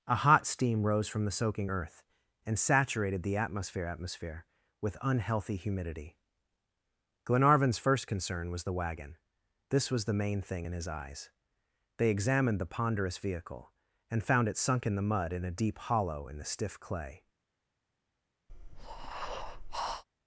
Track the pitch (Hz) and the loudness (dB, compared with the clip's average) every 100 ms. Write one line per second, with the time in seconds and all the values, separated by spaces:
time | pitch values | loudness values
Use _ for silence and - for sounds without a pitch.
0 | - 117 139 151 - - 123 110 104 107 | 0 4 8 6 6 0 2 4 4 2
1 | 104 107 104 - 113 104 98 95 80 - | 0 0 -2 0 -2 0 -2 -2 -4 -10
2 | _ _ _ _ - 107 - 139 135 113 | _ _ _ _ -4 0 4 4 2 0
3 | 101 95 95 101 113 101 95 98 87 85 | 0 0 0 -2 -2 -4 -4 -4 -4 -6
4 | 87 - 85 80 - _ _ _ 107 - | -8 -8 -8 -10 -14 _ _ _ -6 -2
5 | 135 131 107 110 - 101 107 98 82 80 | 0 0 2 -2 0 -4 -2 -2 -4 -8
6 | 78 _ _ _ _ _ _ _ _ _ | -12 _ _ _ _ _ _ _ _ _
7 | _ _ - 123 139 147 135 110 135 135 | _ _ 0 6 8 8 6 2 2 2
8 | - 101 - 87 87 87 98 90 85 82 | 0 -4 -2 -4 -4 -4 -2 -2 -2 -6
9 | 71 78 _ _ _ _ _ 135 - 127 | -12 -16 _ _ _ _ _ 0 2 -2
10 | 107 104 104 101 - 90 85 87 85 78 | 0 0 0 -2 -2 -6 -4 -6 -4 -6
11 | 69 69 - _ _ _ _ _ _ - | -8 -12 -16 _ _ _ _ _ _ 0
12 | 117 101 104 135 127 101 90 - 113 104 | 2 4 4 4 4 2 -2 0 0 2
13 | 92 - 101 87 - 62 - _ _ _ | 0 -2 -4 -4 -6 -12 -14 _ _ _
14 | _ 110 - 127 110 - - 127 113 101 | _ -2 2 4 4 0 0 2 0 0
15 | 101 104 87 90 90 87 110 - - 117 | 2 0 0 -2 -4 0 -2 -2 -2 0
16 | 92 76 67 73 - - 104 - - 90 | 0 -4 -8 -10 -10 -6 -6 -8 -8 -8
17 | 69 69 _ _ _ _ _ _ _ _ | -8 -14 _ _ _ _ _ _ _ _
18 | _ _ _ _ _ - - - - - | _ _ _ _ _ -14 -12 -12 -12 -10
19 | - - - - - - - - - - | -10 -8 -8 -6 -8 -8 -8 -4 -4 -6
20 | - _ | -10 _